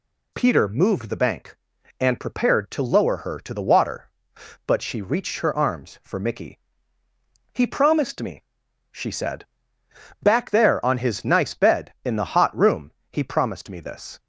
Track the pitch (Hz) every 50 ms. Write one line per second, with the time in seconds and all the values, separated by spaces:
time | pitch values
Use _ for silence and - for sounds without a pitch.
0 | _ _ _ _ _ _ _ - - 247 185 139 110 98 104 120 175 226 208 131
1 | 110 101 98 87 127 120 90 69 _ - - _ _ _ _ _ _ _ _ _
2 | 131 131 123 - - 117 - - - 240 151 110 98 _ - - 135 120 135 208
3 | 180 123 98 85 - 92 78 76 - - 107 104 98 101 160 185 147 80 65 -
4 | - _ _ _ _ _ _ - - - - _ _ - 123 107 - - - 113
5 | 98 92 143 196 - - - - - 156 - 147 151 123 87 73 69 - - -
6 | _ - - 95 98 117 113 - 87 - - _ _ _ _ _ _ _ _ _
7 | _ _ _ _ _ _ _ _ _ _ _ - 247 240 - - 277 302 320 320
8 | 269 - - - 120 95 76 69 _ _ _ _ _ _ _ _ _ _ _ -
9 | - 113 - - 104 80 69 69 - _ _ _ _ _ _ _ _ _ _ -
10 | - - - _ - 208 214 240 233 - - 220 233 170 113 90 - 123 131 120
11 | 120 127 104 - - 117 165 180 139 - - _ 190 220 120 90 80 - _ _
12 | _ 127 113 104 98 - - 175 170 - - 110 170 214 135 82 73 71 _ _
13 | _ _ - 151 139 - - 156 135 117 113 - - - 95 87 76 73 - -
14 | - - - - _